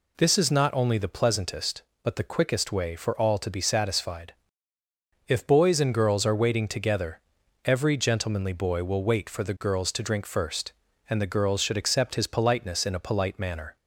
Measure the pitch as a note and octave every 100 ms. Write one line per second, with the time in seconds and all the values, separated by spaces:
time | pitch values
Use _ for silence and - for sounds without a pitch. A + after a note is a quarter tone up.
0 | _ - E3+ - D3 C#3+ D3 C3+ B2 A2
1 | G2 - A#2+ G2+ F2+ D2+ - - _ _
2 | A#2+ - - - E3 A2 - G2 F2 E2+
3 | - - A2 G#2 - F#2+ - A2 G#2 -
4 | - E2+ E2+ _ _ _ _ _ _ _
5 | _ _ - B2+ - C#3+ F3+ D#3 C#3 A2+
6 | A2 G2+ G#2+ G#2+ A#2 A2+ G#2+ A#2 G#2+ G2+
7 | E2+ - _ _ _ _ - C3 D3+ C#3+
8 | B2 A2+ A2 G2+ F#2+ F2+ F#2+ F2 F2+ G2
9 | G2 A2+ - - G2 G2 G#2 F#2+ F#2 -
10 | A2 G#2+ - G#2 D#2+ - - _ _ _
11 | _ A2 G2 G#2+ G2+ G2 - G#2 - -
12 | B2+ - G2+ - A2+ B2 F#2 E2+ - F2+
13 | - G#2 F#2+ - F#2 E2 D2+ _